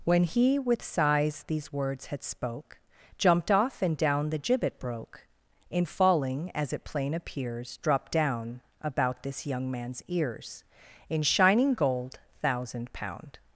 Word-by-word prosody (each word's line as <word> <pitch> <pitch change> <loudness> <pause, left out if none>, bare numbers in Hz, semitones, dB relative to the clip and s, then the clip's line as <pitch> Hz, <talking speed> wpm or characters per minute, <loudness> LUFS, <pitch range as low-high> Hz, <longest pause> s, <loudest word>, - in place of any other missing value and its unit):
When 175 +1 +5
he 245 - +4
with 245 -4 +1
sighs 150 -1 +1
these 155 -1 -4
words 135 -2 -3
had 145 - -7
spoke, 120 -1 -7 0.4
Jumped 175 +1 +4
off, 215 +7 +3
and 175 -4 +2
down 145 -1 +1
the 155 - -1
gibbet 245 - 0
broke; 120 -3 -8 0.4
In 175 0 +1
falling, 165 -3 +2
as 150 -2 -2
it - - -5
plain 140 0 -3
appears, 125 -6 -6
Dropped 140 +2 0
down 125 -6 -1 0.2
about 125 -4 -1
this 135 0 -6
young 130 -2 -3
man's 125 0 -6
ears, 160 -10 -4 0.4
In 160 -1 -1
shining 200 - +6
gold, 130 - -1 0.2
thousand 125 -3 -2
pound! - - -9
145 Hz, 145 wpm, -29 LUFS, 130-175 Hz, 0.4 s, shining